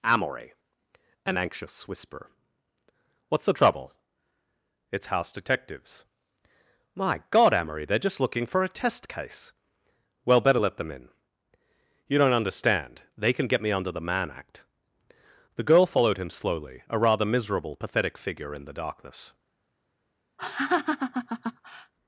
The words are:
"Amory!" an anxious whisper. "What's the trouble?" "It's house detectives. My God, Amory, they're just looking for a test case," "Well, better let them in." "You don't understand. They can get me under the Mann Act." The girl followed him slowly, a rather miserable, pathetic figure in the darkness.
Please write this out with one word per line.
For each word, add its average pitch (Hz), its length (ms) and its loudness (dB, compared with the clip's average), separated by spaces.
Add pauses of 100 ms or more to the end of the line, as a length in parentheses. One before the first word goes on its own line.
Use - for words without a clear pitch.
"Amory!" 82 500 0 (720)
an 92 100 0
anxious - 500 -6
whisper. - 440 -12 (960)
"What's - 160 0
the 190 80 2
trouble?" 71 400 4 (960)
"It's 98 160 -6
house 90 240 -2
detectives. - 760 -8 (920)
My 269 340 -2
God, 220 240 6
Amory, 78 320 -2
they're 101 140 2
just 190 200 -2
looking 120 280 0
for 185 160 0
a 185 60 -2
test - 380 -4
case," - 460 -12 (720)
"Well, 123 160 6
better 127 180 4
let 104 200 0
them 80 140 -8
in." 64 180 -16 (1000)
"You 139 100 0
don't 135 160 6
understand. 101 680 0 (140)
They 110 160 0
can 131 140 -2
get 117 140 0
me 107 100 0
under 95 200 0
the 82 100 -6
Mann 87 300 -2
Act." - 340 -20 (920)
The 117 80 -6
girl 170 200 8
followed 117 320 2
him 90 120 -6
slowly, 78 600 -6
a 113 80 -4
rather 110 280 4
miserable, 101 500 -2
pathetic 104 420 -4
figure 76 380 -8
in 71 100 -14
the 71 80 -14
darkness. 76 600 -10 (2750)